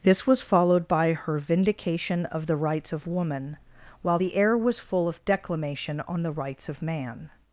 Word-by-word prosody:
This 190 0 +5
was 260 -1 +5
followed 180 -2 +4
by 165 0 +3
her 155 0 -3
"Vindication 175 +1 0
of 160 0 -6
the 165 - +2
Rights 155 0 -2
of 160 -2 -6
Woman," 150 -5 -4 0.4
while 175 -1 +2
the 180 +1 0
air 215 +4 +5
was 235 +1 +1
full 175 -2 -1
of 170 0 -7
declamation 155 -6 -2
on 175 -1 -3
the 165 - -2
"Rights 135 -1 -7
of 145 -3 -8
Man." 155 -3 -6
170 Hz, 185 wpm, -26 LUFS, 155-180 Hz, 0.4 s, This